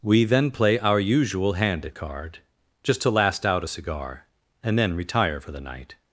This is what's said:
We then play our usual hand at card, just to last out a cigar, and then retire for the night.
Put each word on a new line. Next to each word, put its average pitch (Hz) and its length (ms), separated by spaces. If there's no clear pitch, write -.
We 110 220
then 131 240
play 113 300
our 104 200
usual 101 540
hand 90 320
at - 100
card, 76 460
just - 180
to 131 100
last 104 340
out 92 200
a 80 40
cigar, 73 600
and 110 160
then 101 160
retire 85 460
for 76 140
the 71 80
night. 64 340